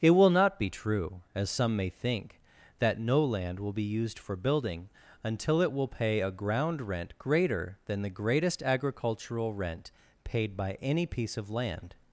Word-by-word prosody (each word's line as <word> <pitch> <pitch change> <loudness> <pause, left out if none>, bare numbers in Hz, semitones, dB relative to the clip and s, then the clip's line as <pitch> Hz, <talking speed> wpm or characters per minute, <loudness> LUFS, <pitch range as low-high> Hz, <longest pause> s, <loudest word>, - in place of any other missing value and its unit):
It 165 -1 +10
will 190 +2 +10
not 195 +2 +6
be 100 - 0
true, 100 -2 -3
as 100 +1 -1
some 115 -3 +2
may 95 -3 0
think, 115 +3 -4 0.4
that 105 - +3
no 125 +7 +4
land 95 -9 -2
will 100 0 -4
be 110 +1 -2
used 110 +1 -2
for 100 - -7
building 95 - -1 0.3
until 110 - +1
it 175 -6 +3
will 135 -2 -1
pay 110 -2 0
a 95 +1 0
ground 115 - -1
rent 95 -6 -5
greater 120 - +1
than 100 -1 -2
the 100 - -3
greatest 140 - +1
agricultural 120 -4 -1
rent 90 -5 -6 0.3
paid 110 -4 -2
by 95 -1 -4
any 150 +6 +1
piece 120 -6 -4
of 105 -2 -6
land. 110 -6 -4
110 Hz, 180 wpm, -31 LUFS, 100-135 Hz, 0.4 s, It